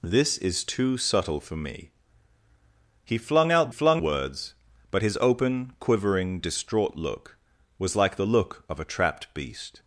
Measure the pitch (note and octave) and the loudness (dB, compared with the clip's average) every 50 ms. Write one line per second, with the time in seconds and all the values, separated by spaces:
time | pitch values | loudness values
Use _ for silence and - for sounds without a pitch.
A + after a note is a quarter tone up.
0 | - F2 F2+ B2+ D3+ D3+ - - - F#2+ F2 - - - - - B2+ C3 C3 B2 | -4 2 2 2 2 2 -2 -2 -2 -2 -2 -2 -6 -6 -4 -2 -2 -2 -2 -2
1 | - - - G2 F2 - D#2 D2 - - D#2+ D#2+ D2+ C#2+ - - F2 - _ _ | -2 0 0 0 0 0 -6 -6 -6 -8 -8 -8 -8 -8 -10 -12 -18 -20 _ _
2 | _ _ _ _ _ _ _ _ _ _ _ _ _ _ _ _ _ _ _ _ | _ _ _ _ _ _ _ _ _ _ _ _ _ _ _ _ _ _ _ _
3 | _ - - - - - D3 D#3+ D#3+ E3 E3+ E3+ D#3 B2+ A2+ - D3+ D#3+ D#3+ E3 | _ -4 -4 -4 -2 2 4 4 4 6 4 4 2 2 -2 2 4 4 4 4
4 | D#3+ D#2 D2 C#2 C2+ C2+ C#2 - - - - _ _ _ _ _ _ _ - G2 | 2 0 0 0 -2 -4 -6 -10 -14 -14 -16 _ _ _ _ _ _ _ -2 0
5 | A2 G#2 G2+ - - B2+ B2 B2 C3 B2+ B2+ B2+ B2+ C3 - _ - - A#2 G2+ | 0 0 0 2 4 2 4 4 0 -2 0 -4 -6 -10 -14 _ 2 2 2 2
6 | G2+ G2+ G2 F#2+ F#2 F#2 F#2 F2 - E2+ - - - - A2 A2 G#2 - - - | 4 2 2 2 0 -2 -4 -4 -4 -4 -6 -6 -6 -2 0 0 0 0 -2 -4
7 | D#2+ C#2+ - - _ - - _ _ _ _ _ _ _ _ _ F#2+ F2+ - G#2 | -6 -6 -6 -8 _ -20 -20 _ _ _ _ _ _ _ _ _ -4 -2 2 2
8 | G2 F#2+ - - G2 G#2 A2+ A#2 F#2 - - - _ - D2+ C#2+ D#2 - - - | 2 2 2 -2 0 2 4 2 2 0 -8 -20 _ -10 -10 -10 -8 -8 -2 0
9 | F#2 D#2 - - - _ _ D#2 C#2 B1 G#2+ - - - - - _ | 0 0 0 -4 -18 _ _ -10 -10 -10 -12 -16 -18 -18 -18 -20 _